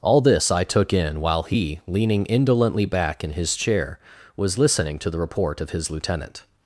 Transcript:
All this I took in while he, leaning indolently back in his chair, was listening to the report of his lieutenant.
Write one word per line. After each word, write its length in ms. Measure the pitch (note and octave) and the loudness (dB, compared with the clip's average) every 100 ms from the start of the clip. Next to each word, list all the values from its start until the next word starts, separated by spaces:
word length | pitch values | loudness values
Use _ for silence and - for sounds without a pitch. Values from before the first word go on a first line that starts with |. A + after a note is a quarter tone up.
All 180 | - C#3+ | 4 4
this 300 | C3+ F#2 - | 6 4 2
I 140 | F2 | 0
took 300 | F#2 G#2+ G2 | 2 2 2
in 280 | F#2+ D#2 D2+ | 2 0 -2
while 220 | D#2+ E2 | 0 0
he, 360 | - A#2+ D#2+ D2+ | 0 -2 -2 -6
leaning 400 | - F#2 A2 G#2 | -4 0 2 0
indolently 600 | G2 A#2+ C3+ A#2+ A#2 G#2 | 2 2 2 4 2 2
back 380 | G2 F#2 D#2+ - | 0 0 -2 -4
in 100 | D#2 | -6
his 220 | D2+ D#2+ | -4 -4
chair, 440 | - - G2+ C#2 - - - - | -2 0 0 -2 -10 -20 -20 -18
was 220 | - G2 G2 | -4 -4 2
listening 400 | D3 - D2+ D2 | 2 2 -2 -4
to 120 | G2 | -4
the 80 | E2 | -4
report 420 | E2 - D#2+ D2 | -4 -2 -2 -4
of 80 | D#2 | -6
his 220 | E2+ D#2 | -6 -6
lieutenant. 520 | D#2+ - E2+ B1 - _ _ | -6 -4 -6 -6 -16 _ _